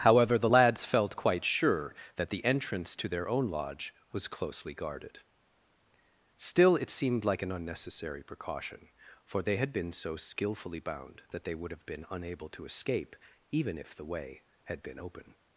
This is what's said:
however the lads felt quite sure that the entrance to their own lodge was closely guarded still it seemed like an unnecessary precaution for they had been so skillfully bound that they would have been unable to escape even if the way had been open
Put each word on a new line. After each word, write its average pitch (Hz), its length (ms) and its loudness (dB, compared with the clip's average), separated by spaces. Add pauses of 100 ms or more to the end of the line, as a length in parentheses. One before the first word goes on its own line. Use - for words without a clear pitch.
however 117 380 8
the 113 100 4
lads 120 380 8
felt 107 320 2
quite 92 260 2
sure 85 500 0 (220)
that 87 140 -2
the - 160 -4
entrance 120 500 0
to 98 140 -6
their 87 180 -2
own 123 220 0
lodge 73 440 -6 (200)
was - 180 -4
closely 76 420 -6
guarded 73 460 -8 (1160)
still 180 400 6
it 143 120 -2
seemed 120 360 0
like 98 160 2
an 92 100 -4
unnecessary 82 720 -6
precaution - 640 -10 (380)
for 95 160 -2
they 101 160 2
had 135 160 -2
been 87 180 -2
so 80 240 -6
skillfully 90 640 -4
bound 73 520 -10
that 85 120 -8
they 85 100 -4
would 85 180 -6
have 78 140 -16
been 78 240 -10
unable 87 380 -8
to - 160 -14
escape - 500 -4 (380)
even 123 260 -2
if - 160 -12
the 78 120 -12
way 73 380 -8 (200)
had 80 180 -8
been 67 180 -10
open - 360 -14 (240)